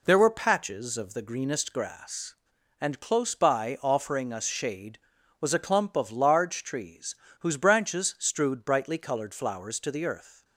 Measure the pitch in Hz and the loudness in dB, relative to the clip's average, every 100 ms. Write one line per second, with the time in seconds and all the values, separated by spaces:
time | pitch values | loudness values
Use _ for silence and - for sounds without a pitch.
0 | - 190 226 226 233 190 - 98 120 117 | 6 6 6 4 0 0 -2 -8 -8 -6
1 | 98 120 107 120 135 147 - 131 95 78 | -6 -8 -6 -4 -2 -2 -4 -4 -6 -8
2 | - - - _ _ _ _ _ 147 135 | -12 -10 -12 _ _ _ _ _ -6 -6
3 | - 226 240 - 165 120 113 139 139 135 | 0 0 0 4 4 4 -2 -2 2 2
4 | - 139 127 113 - - 127 95 104 113 | 2 -4 -4 -6 -6 -4 -4 -6 -12 -16
5 | _ _ _ _ 147 160 - 196 202 151 | _ _ _ _ -2 0 2 0 2 -2
6 | 104 113 139 160 175 - - 135 87 - | -2 2 4 4 2 -6 -8 -8 -10 -12
7 | - - - _ 170 147 185 220 208 170 | -14 -14 -20 _ -4 2 4 4 2 -2
8 | 190 - - - 143 131 - 139 143 160 | -4 -2 -4 0 0 0 2 0 2 -6
9 | - 120 107 - 123 95 98 - 151 143 | -4 -4 -4 -4 -4 -4 -8 -6 -6 -4
10 | 165 110 - - _ | -4 -6 -12 -20 _